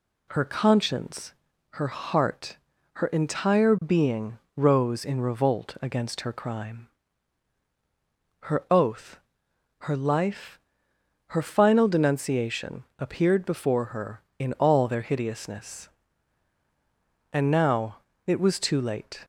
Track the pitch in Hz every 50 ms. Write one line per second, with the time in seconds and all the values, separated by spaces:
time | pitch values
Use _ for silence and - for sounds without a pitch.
0 | _ _ _ _ _ _ - 151 135 - - - - 214 214 214 - - 135 -
1 | - - - - - - _ _ _ _ _ _ _ _ - - 147 135 - -
2 | - - - 160 135 - - _ - - - _ _ _ _ _ _ _ _ -
3 | 170 - - 160 156 151 - - - 196 202 208 220 220 220 190 165 151 180 170
4 | 151 131 113 110 110 107 113 - _ _ _ 147 139 143 139 135 127 120 120 113
5 | - - 139 127 123 123 117 117 135 135 120 - - - - - - 127 - 123
6 | 117 113 - - - 120 113 - - 123 113 110 107 110 113 117 117 _ _ _
7 | _ _ _ _ _ _ _ _ _ _ _ _ _ _ _ _ _ _ _ _
8 | _ _ _ _ _ _ _ _ - - 151 - - _ 180 185 151 113 107 -
9 | - - - _ _ _ _ _ _ _ _ _ _ _ _ _ - - 147 135
10 | 135 147 147 156 180 202 202 - - - - _ _ _ _ _ _ _ _ _
11 | _ _ _ _ _ _ - 165 151 - - - 208 214 220 233 226 214 175 160
12 | 151 143 143 139 - - 135 123 117 113 - - - - - - - _ _ _
13 | 139 - - - 175 170 190 196 185 - 165 - - 143 127 120 120 110 - 110
14 | 104 107 110 - _ _ _ _ 135 127 - - 139 156 156 139 123 117 120 117
15 | 110 - 143 127 120 113 104 - - - 104 104 - - - - - _ _ _
16 | _ _ _ _ _ _ _ _ _ _ _ _ _ _ _ _ _ _ _ _
17 | _ _ _ _ _ _ - 147 143 143 151 165 165 147 123 113 110 110 104 -
18 | _ _ _ _ _ - 180 - 185 196 180 - - - 156 139 123 117 107 -
19 | - _ - - -